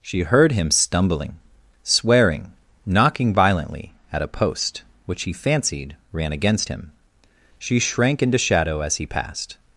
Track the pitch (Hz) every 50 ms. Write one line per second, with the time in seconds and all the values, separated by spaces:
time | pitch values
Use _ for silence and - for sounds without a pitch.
0 | _ - - 92 85 - 120 135 160 160 123 101 82 76 - - - - - 87
1 | 95 92 85 73 71 - 71 - _ _ _ _ _ _ _ _ _ - - -
2 | - 110 117 123 117 90 78 90 95 92 - _ _ _ _ _ _ 101 90 101
3 | 120 151 - - 127 113 98 98 92 98 98 85 69 - 76 71 - - - _
4 | _ _ - 76 73 71 - - 113 85 - - - - - - - _ _ _
5 | _ - 90 - - 95 82 - - 139 151 147 - - 73 71 69 71 73 _
6 | _ _ - 80 80 76 73 73 76 104 107 101 - - - - 78 76 - _
7 | _ _ _ _ _ _ _ _ _ _ _ _ - - 123 120 - - - -
8 | 120 131 147 - 135 127 120 123 - - 101 85 80 80 78 76 76 76 - -
9 | 78 - - - - - - - - - - _ _ _ _